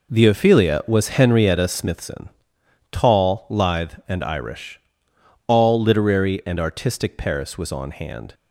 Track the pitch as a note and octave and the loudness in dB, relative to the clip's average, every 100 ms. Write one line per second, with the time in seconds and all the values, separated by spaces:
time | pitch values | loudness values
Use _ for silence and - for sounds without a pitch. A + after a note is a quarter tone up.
0 | _ A2+ A2 G2+ F#3+ E3+ F2 D2 - A2 | _ 4 4 4 4 6 4 -2 0 0
1 | - - B2+ A#2 G#2 F2 F2+ - F#2+ E2+ | 0 2 4 4 2 2 -2 -4 -6 -8
2 | - - - _ _ _ _ _ _ - | -12 -16 -18 _ _ _ _ _ _ 0
3 | B2+ G#2 F#2 F2 _ G#2 F#2 E2+ E2+ - | 4 4 2 -2 _ -2 0 -2 -6 -12
4 | - F2+ D#2 D2+ A#1 - - - _ _ | -8 -6 -4 -6 -8 -12 -18 -20 _ _
5 | _ _ _ _ - A#2 A2+ A#2 A2 G#2+ | _ _ _ _ 0 4 4 2 2 2
6 | G#2 G2 F#2+ F#2+ - F2 E2 - B2+ - | 2 2 0 -4 -6 -6 -6 -4 -6 -4
7 | G#2+ - G2 C#2+ C#2 - E2+ C#2 C#2 - | -8 -6 -6 -6 -8 -10 -8 -8 -10 -12
8 | D#2+ A1+ G#1 _ _ | -12 -12 -16 _ _